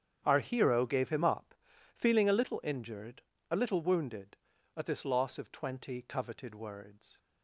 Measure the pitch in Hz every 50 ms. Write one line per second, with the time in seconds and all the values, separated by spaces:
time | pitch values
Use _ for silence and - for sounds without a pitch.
0 | _ _ _ _ _ 156 139 143 - - 240 247 202 139 120 120 127 117 143 131
1 | 131 - 156 147 170 156 110 - _ _ - _ _ _ _ - - _ _ _
2 | - 233 233 220 202 202 196 214 254 - 254 - - 151 143 127 113 110 110 101
3 | 104 117 123 - _ _ _ _ _ _ - 196 247 233 208 175 151 175 185 170
4 | 156 123 113 101 98 _ - _ _ _ _ _ _ _ _ - 151 - 147 -
5 | - 139 131 127 135 131 - - 131 _ - - - 135 131 127 - - 127 123
6 | 123 - - 135 120 113 110 - - 117 107 104 110 107 101 101 101 104 104 104
7 | - - - _ _ _ _ _